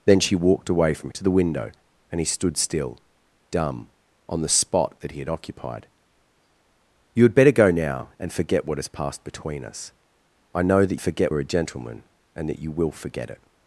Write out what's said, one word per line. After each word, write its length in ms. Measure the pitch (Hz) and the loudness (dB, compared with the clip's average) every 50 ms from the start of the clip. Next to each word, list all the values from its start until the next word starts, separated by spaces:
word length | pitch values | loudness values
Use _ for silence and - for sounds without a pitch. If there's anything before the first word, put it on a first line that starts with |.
| _ | _
Then 140 | - 98 95 | 6 6 6
she 160 | - - 104 | 6 2 0
walked 340 | 87 85 90 92 - - - | 2 4 4 2 2 0 -2
away 240 | 90 85 82 80 78 | 2 2 2 2 0
from 180 | - - 69 - | -2 -8 -14 -12
to 100 | - 98 | -2 -2
the 80 | 98 | 2
window, 400 | 92 92 90 85 76 67 55 53 - _ _ _ _ _ _ _ | 2 4 2 2 -2 -4 -8 -8 -14 _ _ _ _ _ _ _
and 100 | - 85 | -6 -4
he 40 | 80 | -4
stood 320 | - - - - 90 78 | -4 -4 -2 -2 -2 -2
still, 420 | - - - - 80 69 62 60 - _ _ _ _ _ _ _ _ _ _ | -2 -4 -4 -4 -4 -4 -6 -10 -16 _ _ _ _ _ _ _ _ _ _
dumb, 380 | - 87 80 73 64 58 53 _ _ _ _ _ _ _ _ - | -4 -2 -2 -2 -4 -8 -12 _ _ _ _ _ _ _ _ -8
on 120 | 85 85 | -6 -4
the 80 | 78 78 | -2 0
spot 520 | - - - _ - 90 73 - - _ | 0 -2 0 _ 0 0 0 -2 -6 _
that 100 | - 76 | -14 -12
he 80 | 71 73 | -12 -10
had 100 | 67 82 | -6 -6
occupied. 580 | 80 - - - - - - 64 58 - - _ _ _ _ _ _ _ _ _ _ _ _ _ _ _ _ _ _ _ _ _ _ _ _ _ _ | -8 -8 -8 -16 -14 -12 -12 -12 -12 -12 -16 _ _ _ _ _ _ _ _ _ _ _ _ _ _ _ _ _ _ _ _ _ _ _ _ _ _
"You 100 | 113 120 | 6 6
had 120 | 117 107 | 6 8
better 160 | 135 131 147 | 8 6 8
go 200 | 123 - 107 95 | 8 8 6 6
now," 380 | 85 82 80 73 67 64 62 - _ _ | 4 2 -2 -2 -4 -6 -10 -14 _ _
"and 120 | 90 82 | -10 -8
forget 340 | - - 82 - 101 82 - | -4 -6 -2 0 0 -2 0
what 120 | 80 76 69 | -2 -6 -6
has 100 | - - | -6 -10
passed 360 | - - 76 69 - - _ | -8 -6 -6 -6 -6 -10 _
between 400 | 73 - - - 78 76 69 62 | -16 -16 -10 -10 -8 -8 -8 -10
us. 280 | 53 - - - - _ _ _ _ _ _ _ _ _ _ _ _ _ | -12 -14 -16 -18 -18 _ _ _ _ _ _ _ _ _ _ _ _ _
I 80 | 87 | 0
know 240 | 90 90 95 98 98 | 2 4 6 4 4
that 120 | 92 92 85 | 2 0 -4
forget 340 | - 90 80 - 95 - | -4 -4 -2 0 -2 0
are 80 | 78 73 | 0 -4
a 140 | 69 71 - | -4 -2 -2
gentleman, 500 | 87 82 76 - 67 60 58 57 57 _ _ _ _ _ _ _ | -2 -2 -2 -6 -12 -12 -12 -14 -16 _ _ _ _ _ _ _
and 140 | - 78 78 | -8 -6 -6
that 100 | 71 73 | -6 -6
you 120 | 76 80 | -8 -8
will 200 | 76 82 85 76 | -2 -2 -2 -2
forget 380 | - - - 76 - 69 58 58 | -2 -8 -14 -10 -10 -10 -10 -10
it." 120 | - _ _ _ _ _ _ | -14 _ _ _ _ _ _